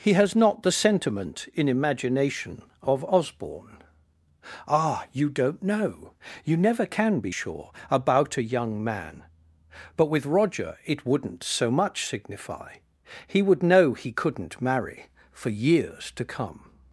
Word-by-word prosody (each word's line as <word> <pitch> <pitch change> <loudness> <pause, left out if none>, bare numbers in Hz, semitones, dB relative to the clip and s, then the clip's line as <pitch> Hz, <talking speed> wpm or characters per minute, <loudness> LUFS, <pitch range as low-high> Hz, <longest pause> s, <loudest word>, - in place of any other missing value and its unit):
He 210 - +5
has 205 +1 +4
not 220 -1 +5
the 185 - +4
sentiment 175 - 0
in 150 -4 +1
imagination 135 0 -1 0.2
of 135 0 0
Osborne." 185 -6 -2 0.8
"Ah, 155 +1 +1
you 145 +2 0
don't 140 +1 -1
know; 205 0 -3 0.3
you 160 +2 +1
never 225 +4 +2
can 210 +3 +1
be 90 - -6
sure 90 - -7 0.2
about - - +3
a 130 - -1
young 110 -3 -3
man! 90 -10 -7 0.7
But 160 -2 +4
with 150 -2 0
Roger 190 +6 0
it 150 -4 -4
wouldn't 125 -10 -2
so - - 0
much - - 0
signify. - - -10 0.5
He 195 +1 +2
would 190 -2 +4
know 175 -6 +7
he - - -9
couldn't - - -4
marry 130 -1 -3 0.2
for - - -6
years 130 +11 +1
to - - -6
come." - - -10
150 Hz, 140 wpm, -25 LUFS, 130-185 Hz, 0.8 s, know